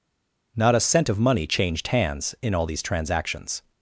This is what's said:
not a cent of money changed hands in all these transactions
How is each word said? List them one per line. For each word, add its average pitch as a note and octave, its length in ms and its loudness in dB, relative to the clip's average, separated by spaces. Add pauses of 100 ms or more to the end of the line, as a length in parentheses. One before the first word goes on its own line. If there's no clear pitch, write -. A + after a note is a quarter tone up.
(560)
not A#2 200 6
a A2 40 4
cent E3 280 2
of G2+ 100 0
money A2+ 280 2
changed E2+ 420 -2
hands D#2 520 -2
in A2 140 -2
all E2 120 0
these D#2+ 180 -6
transactions D#2+ 800 -4 (180)